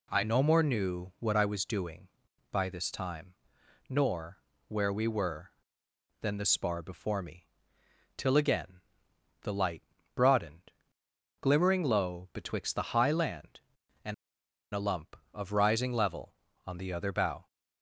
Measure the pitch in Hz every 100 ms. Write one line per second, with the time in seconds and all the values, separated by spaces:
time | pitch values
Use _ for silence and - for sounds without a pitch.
0 | _ 101 107 120 147 165 156 117 95 90
1 | 92 _ 113 107 104 101 - 104 87 87
2 | 95 _ _ _ _ 101 92 90 - -
3 | 92 82 92 _ _ _ _ _ _ 131
4 | 135 85 82 - _ _ _ 104 101 101
5 | 113 107 92 78 87 _ _ _ _ _
6 | _ _ 107 104 104 - 90 85 85 87
7 | - 101 87 80 _ _ _ _ _ _
8 | _ - 131 135 147 98 78 - _ _
9 | _ _ _ _ - 101 90 85 _ _
10 | _ - 127 131 78 78 - _ _ _
11 | _ _ _ _ 135 147 180 190 151 107
12 | 90 90 90 - - 104 - - - 120
13 | 127 165 143 80 - - _ _ _ _
14 | 107 104 _ _ _ _ _ 101 101 90
15 | 82 - _ - 95 104 104 113 127 120
16 | 101 82 - _ _ _ - 87 92 87
17 | 101 95 90 73 - _ _ _